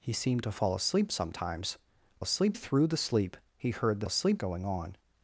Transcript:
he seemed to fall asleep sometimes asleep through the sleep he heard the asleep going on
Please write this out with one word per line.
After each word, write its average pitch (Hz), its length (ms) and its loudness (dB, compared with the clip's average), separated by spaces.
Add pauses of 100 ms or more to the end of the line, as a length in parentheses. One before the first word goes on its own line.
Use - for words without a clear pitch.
he 120 120 -4
seemed 123 300 0
to 110 80 -2
fall 101 220 2
asleep 101 380 2
sometimes 85 640 -4 (420)
asleep - 380 0
through 143 340 2
the 160 120 0
sleep 104 360 2 (220)
he 123 140 -2
heard 107 280 0
the 104 80 -2
asleep 196 380 0
going 92 300 -4
on 92 320 -4 (260)